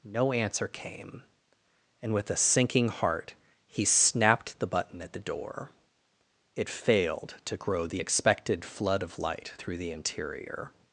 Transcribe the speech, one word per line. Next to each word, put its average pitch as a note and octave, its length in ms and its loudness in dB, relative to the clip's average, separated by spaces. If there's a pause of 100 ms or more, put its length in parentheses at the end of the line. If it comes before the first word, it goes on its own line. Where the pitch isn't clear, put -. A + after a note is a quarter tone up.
No A#2+ 300 0
answer A2 340 0
came, - 560 -12 (760)
and A2 120 -2
with G#2 160 0
a - 60 0
sinking B2 540 4
heart E2+ 460 -2 (300)
he - 200 -2
snapped - 720 4
the - 80 0
button F2+ 340 -2
at F2 140 -12
the - 60 -8
door. - 520 -6 (840)
It - 140 -2
failed F2+ 680 2 (100)
to G2+ 120 -4
grow F2+ 280 0
the F#2 160 -4
expected - 680 2
flood G2 380 0
of F2 160 -8
light D#2+ 380 -6
through F2+ 220 -8
the F2 140 -4
interior. - 840 -8 (180)